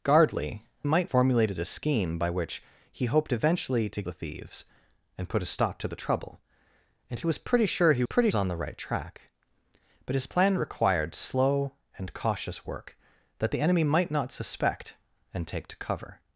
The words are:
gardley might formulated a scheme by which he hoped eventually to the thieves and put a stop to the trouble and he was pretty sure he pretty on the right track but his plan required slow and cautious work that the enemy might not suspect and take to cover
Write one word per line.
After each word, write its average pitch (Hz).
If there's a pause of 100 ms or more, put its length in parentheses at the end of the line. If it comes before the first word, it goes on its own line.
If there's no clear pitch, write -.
gardley 117 (180)
might 151
formulated 120
a 87
scheme 95
by 85
which 87 (300)
he -
hoped 147
eventually 127
to 101
the 87
thieves - (540)
and 92
put 98
a -
stop 101
to 92
the 85
trouble - (680)
and 120
he 165
was 160
pretty 233
sure 165
he 123
pretty 226
on 98
the 85
right -
track - (800)
but 131
his 131
plan 190
required 90
slow 139 (260)
and 92
cautious -
work - (400)
that 110
the 127
enemy 170
might 156
not 139
suspect - (400)
and 87
take 82
to -
cover - (180)